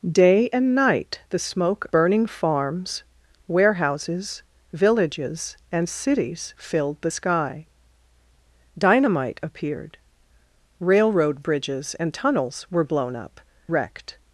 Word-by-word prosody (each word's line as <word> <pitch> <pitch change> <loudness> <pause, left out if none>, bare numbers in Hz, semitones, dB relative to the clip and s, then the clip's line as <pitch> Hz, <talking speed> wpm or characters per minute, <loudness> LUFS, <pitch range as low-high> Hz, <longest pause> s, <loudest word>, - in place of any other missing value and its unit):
Day 185 +7 +6
and 255 +1 +2
night 265 0 +2
the 185 - -1
smoke 180 +3 -2
burning 185 +8 +4
farms, 160 0 -3 0.4
warehouses, 175 -1 +1 0.3
villages, 165 - 0
and 170 0 -1
cities 180 -4 -2
filled 150 -2 -4
the 165 - -1
sky. 160 -3 -2 1.1
Dynamite 220 - +3
appeared. 150 -1 -8 0.8
Railroad 180 -7 +3
bridges 140 -2 -3
and 165 -2 -3
tunnels 230 - -1
were 170 -2 +1
blown 140 -5 -3
up 115 - -14 0.3
wrecked. - - -4
170 Hz, 100 wpm, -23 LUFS, 150-195 Hz, 1.1 s, Day